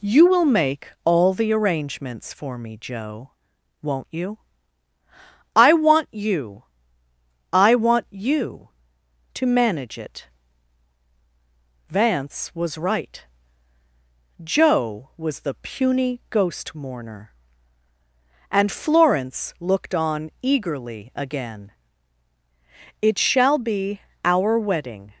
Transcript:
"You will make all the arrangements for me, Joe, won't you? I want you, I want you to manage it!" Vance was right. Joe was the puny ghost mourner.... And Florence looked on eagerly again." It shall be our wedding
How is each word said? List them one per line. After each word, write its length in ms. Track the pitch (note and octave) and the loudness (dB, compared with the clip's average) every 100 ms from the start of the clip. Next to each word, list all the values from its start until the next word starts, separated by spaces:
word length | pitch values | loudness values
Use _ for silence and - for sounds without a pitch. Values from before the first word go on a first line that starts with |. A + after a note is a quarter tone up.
"You 220 | G3+ B3 | 4 6
will 200 | F4 F#4 | 6 6
make 460 | D#4+ G#3+ C#3 C#3+ - _ | 4 4 2 -2 -10 _
all 300 | E3+ E3+ F3+ | 2 4 4
the 180 | F#3 A3 | 2 0
arrangements 800 | A3 G#3 D#3+ D3 - C3 A#2+ - | 0 0 0 -4 -8 -10 -10 -14
for 240 | - C#3+ B2 | -12 -10 -8
me, 180 | A#2 | -10
Joe, 560 | A2 - A#2+ G#2+ G#2+ C#3 _ _ _ _ _ | -12 -10 -8 -8 -12 -16 _ _ _ _ _
won't 240 | D3 C3+ - | -6 -6 -6
you? 300 | D#3+ F#3 A3 _ _ _ _ _ _ _ - - _ _ | -8 -8 -10 _ _ _ _ _ _ _ -20 -20 _ _
I 180 | A3 B3+ | 6 6
want 340 | E4 D#4 D#4 - | 6 4 2 0
you, 520 | G#3+ G#3+ F3+ A2 G2+ _ _ _ _ _ _ _ _ _ | -6 -2 -2 -4 -14 _ _ _ _ _ _ _ _ _
I 220 | F#3 G#3 | 4 6
want 320 | A#3+ A3+ A#3 - | 4 2 0 -2
you 600 | G3 A3 D4+ D#3 - G#2+ _ _ _ _ _ _ | -8 -2 -2 -2 -8 -20 _ _ _ _ _ _
to 100 | - | -4
manage 540 | B3+ B3 A#3 E3 B2 - | 0 2 2 0 -6 -12
it!" 280 | G#2+ - - _ _ _ _ _ _ _ _ _ _ _ _ _ _ _ _ | -12 -16 -20 _ _ _ _ _ _ _ _ _ _ _ _ _ _ _ _
Vance 600 | F3 A#3 D#3+ C#3 - - | 0 2 0 -4 -10 -12
was 240 | E3 E3+ D#3 | -6 -6 -2
right. 440 | F3 G#3 - - _ _ _ _ _ _ _ _ _ _ _ - | -4 -4 -6 -18 _ _ _ _ _ _ _ _ _ _ _ -20
Joe 680 | D#3+ - D#4+ F3+ A#2 G#2 C3+ - | -4 2 4 4 0 -8 -14 -6
was 240 | D#3+ - | -6 -4
the 120 | D3 | -8
puny 680 | - - - C4 B3+ B3+ B3 _ | -8 -14 -2 0 0 -2 -4 _
ghost 420 | G#3+ F3+ - - | 0 0 -2 -12
mourner.... 600 | D#3 C#3 B2 A2+ G#2 G#2+ _ _ _ _ _ _ _ _ _ _ _ _ | -12 -10 -10 -10 -14 -16 _ _ _ _ _ _ _ _ _ _ _ _
And 220 | G3+ G3+ | 0 0
Florence 840 | - - D#4+ D#4+ D#3 C3 - - _ | -2 2 4 4 2 -4 -10 -12 _
looked 340 | F3 F#3+ - | -2 -2 0
on 380 | E3+ D#3+ D3+ D#3 _ | -2 -2 -4 -8 _
eagerly 680 | B3+ C#4 F3+ C#3+ A#2+ A2 G#2+ | -2 -2 -2 -8 -8 -12 -12
again." 580 | - C#3 C#3+ A#2+ G#2+ G2+ _ _ _ _ _ _ _ _ _ _ - - _ | -10 -6 -6 -8 -10 -16 _ _ _ _ _ _ _ _ _ _ -20 -20 _
It 160 | G#3+ G#3 | 0 2
shall 400 | - C4 C4 D4 | 0 2 2 2
be 420 | A3+ G3+ F#3+ G3+ _ _ | -2 -4 -4 -8 _ _
our 320 | F3 F3+ G3+ A3+ | 0 0 2 -2
wedding 520 | G#3 E3 C3+ G#2 G2 - | 0 -4 -4 -14 -16 -20